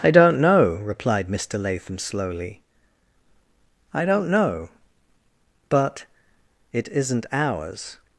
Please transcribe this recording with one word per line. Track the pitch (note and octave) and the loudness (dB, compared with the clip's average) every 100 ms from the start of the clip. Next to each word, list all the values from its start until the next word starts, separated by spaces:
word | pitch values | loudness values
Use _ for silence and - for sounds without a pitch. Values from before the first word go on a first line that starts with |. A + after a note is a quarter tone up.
"I | E3 | 8
don't | E3+ E3+ C#3 | 8 8 6
know," | D#3+ G3 G#2 E2+ | 4 4 4 0
replied | G#2 G#2 B2 G#2 F#2 | -6 -4 -2 -2 -2
Mister | G2 - G#2 | -6 -4 -4
Latham | G2 F#2 - F#2 | -4 -6 -8 -10
slowly. | - G2+ F#2 E2+ F2+ G2 _ _ _ _ _ _ _ _ _ _ _ _ _ | -8 -6 -6 -6 -10 -12 _ _ _ _ _ _ _ _ _ _ _ _ _
"I | D3 | -4
don't | F3 G3+ E3+ | 0 0 0
know; | G3+ F3+ E2 E2 _ _ _ _ _ _ _ _ _ _ | 0 0 -4 -10 _ _ _ _ _ _ _ _ _ _
but | C#3+ C#3 - - _ _ _ _ _ _ | 0 0 -6 -20 _ _ _ _ _ _
it | A#2 - | -8 -4
isn't | C#3+ B2+ B2 - | -4 -2 -4 -2
ours. | C#3 D3 F2+ D#2 G2+ - - _ | -2 -2 -4 -8 -12 -16 -18 _